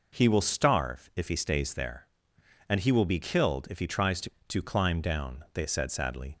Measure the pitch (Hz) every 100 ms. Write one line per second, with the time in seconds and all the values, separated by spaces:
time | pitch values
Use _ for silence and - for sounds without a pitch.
0 | _ - 120 107 - - 147 104 64 64
1 | - - 85 85 - 73 69 - 62 58
2 | _ _ _ _ _ _ _ 101 113 120
3 | 90 87 - 180 120 67 - 98 87 -
4 | 98 87 - _ _ 98 - 104 92 82
5 | 85 76 67 65 - - 78 - 65 -
6 | 67 62 67 69